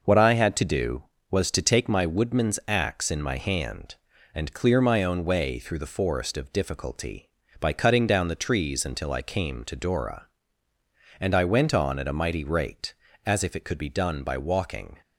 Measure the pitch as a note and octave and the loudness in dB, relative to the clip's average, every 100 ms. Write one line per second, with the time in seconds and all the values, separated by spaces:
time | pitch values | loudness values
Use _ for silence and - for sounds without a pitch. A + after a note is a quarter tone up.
0 | - G#2 A2 A#2 G#2+ - F#2 C#2+ A#1+ B1+ | 6 6 6 6 2 2 0 0 -2 -4
1 | - _ _ F#2 F2+ - - A#2+ B2 G2+ | -10 _ _ 0 0 0 2 2 2 0
2 | E2+ F2 A#2+ B2 A2+ G2+ - G#2 D#2 - | 2 0 0 2 0 -2 -2 -2 -2 -4
3 | - D2+ C#2+ C2 F#2+ F#2 B1 G#1 - - | -4 -2 -2 -4 -2 -2 -2 -8 -14 -20
4 | _ _ _ - D#2 - B2 B2 B2+ A2+ | _ _ _ -6 -6 0 4 4 4 4
5 | F#2 F2+ E2 F#2 C#2 A#1+ - E2 - - | 2 0 0 0 0 -4 -6 -8 -6 -2
6 | F#2+ C2+ - - C#2 G2 - D#2 B1 - | -2 -2 -4 -8 -4 -4 -4 -6 -8 -8
7 | B1 G1+ _ _ _ - D#2 - A#2 A#2+ | -10 -10 _ _ _ -4 -2 2 4 4
8 | A#2 G2 F2 E2 - A#2 D2+ C2+ C#2 B1+ | 4 2 2 -4 0 0 0 -4 -4 -6
9 | C#2+ B1+ - G#2 D#2 A#1+ - - F2+ F2 | -4 -4 -4 -4 -4 -6 -10 -6 -2 -2
10 | A1+ - - _ _ _ _ _ _ _ | -4 -10 -16 _ _ _ _ _ _ _
11 | - - F#2+ F#2 F2 A2+ D3+ G#2 C#2 C2+ | -20 -4 2 4 4 4 4 2 0 -2
12 | C2+ D2 E2+ E2+ C#2 E2 D2+ - - - | -2 0 0 -2 0 0 -2 -6 -14 -14
13 | _ _ - G#2 F2+ E2 - D2+ D2 F#2+ | _ _ -2 0 0 -6 -8 -6 -4 -2
14 | F2+ D2 C#2 C2 D2 F#2 - G#1 G1+ - | -2 -2 -4 -4 0 -2 -2 -10 -12 -18
15 | _ | _